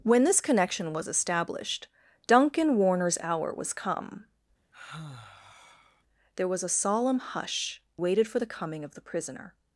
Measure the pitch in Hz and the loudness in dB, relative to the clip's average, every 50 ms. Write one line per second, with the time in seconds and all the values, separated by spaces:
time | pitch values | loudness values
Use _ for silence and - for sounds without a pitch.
0 | - 220 240 247 262 339 392 - - - 262 202 180 - - - 180 160 156 156 | 4 6 6 6 6 6 4 4 4 4 4 4 4 2 -2 -6 -6 -4 -4 -4
1 | 160 - - - - - 175 170 170 - - - - - - - - _ _ _ | -4 -2 -2 -2 -2 0 0 -2 -2 -2 -6 -8 -6 -6 -8 -8 -10 _ _ _
2 | _ _ _ _ _ - 226 247 277 302 - 330 320 311 262 208 196 185 180 180 | _ _ _ _ _ 6 6 6 6 6 2 2 2 4 4 4 4 4 4 2
3 | 175 175 175 - - 165 170 165 - - - - - - - - - 196 170 - | 2 0 0 -2 -2 -2 -2 0 -2 -4 -4 -6 -6 -8 -8 -6 -4 -4 -4 -4
4 | - - - - 214 _ _ _ _ _ _ _ _ _ _ - - - 147 160 | -6 -10 -14 -16 -18 _ _ _ _ _ _ _ _ _ _ -20 -18 -16 -14 -14
5 | 160 147 131 120 110 - - - - - - - - - - _ _ _ _ _ | -14 -14 -16 -16 -18 -20 -20 -20 -20 -20 -20 -20 -20 -20 -20 _ _ _ _ _
6 | _ _ _ _ _ _ _ - 185 185 185 180 185 170 - - - 196 208 226 | _ _ _ _ _ _ _ -2 0 0 0 -2 -2 -2 -2 0 2 2 2 2
7 | 247 262 262 254 - - - - - - - - - - - - _ _ _ - | 2 2 0 0 -2 -6 -8 -8 -6 -6 -6 -6 -6 -6 -10 -14 _ _ _ -4
8 | 175 175 190 214 220 220 - 240 247 220 - - 180 156 156 156 147 147 - - | 0 2 2 2 2 2 0 -4 -4 -4 -8 -8 -8 -8 -8 -10 -12 -14 -16 -18
9 | _ - - 170 156 - 131 - - - _ _ _ _ _ | _ -8 -8 -6 -6 -6 -12 -14 -16 -20 _ _ _ _ _